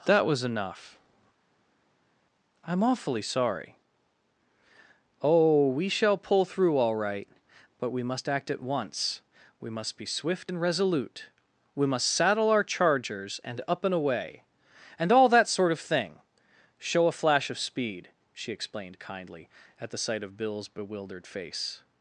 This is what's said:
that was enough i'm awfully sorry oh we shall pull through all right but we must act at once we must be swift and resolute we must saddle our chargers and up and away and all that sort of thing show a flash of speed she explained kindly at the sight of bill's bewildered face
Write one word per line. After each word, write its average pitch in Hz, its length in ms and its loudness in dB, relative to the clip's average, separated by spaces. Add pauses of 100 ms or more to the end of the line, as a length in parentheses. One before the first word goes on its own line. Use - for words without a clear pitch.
that 208 200 6
was 127 180 0
enough 107 540 -6 (1700)
i'm 180 180 0
awfully 156 380 0
sorry 110 560 -2 (1400)
oh 156 480 4
we 156 180 -2
shall 202 300 2
pull 190 280 2
through 175 320 2
all 113 180 2
right 101 320 -4 (520)
but 123 100 -4
we 123 140 -4
must 127 240 -4
act 139 220 -2
at 139 120 -4
once 127 600 -6 (380)
we 117 100 -10
must 110 280 -8
be 107 80 -12
swift - 460 -6
and 180 100 -6
resolute 175 720 -2 (460)
we 139 100 2
must 135 260 0
saddle 214 380 2
our 214 140 4
chargers 120 760 0
and 120 280 -8
up 180 160 -2
and 185 80 2
away 131 500 -2 (560)
and 175 120 2
all 247 180 8
that 233 180 6
sort 180 240 2
of 151 80 -2
thing 104 400 -2 (580)
show 170 300 2
a 156 40 4
flash 147 380 2
of 123 80 -8
speed 104 520 -6 (240)
she - 180 -10
explained 92 480 -10
kindly 90 480 -14 (320)
at 117 120 -10
the - 120 -6
sight 107 200 -4
of 98 140 -14
bill's 104 300 -6
bewildered 98 580 -10
face - 580 -10 (160)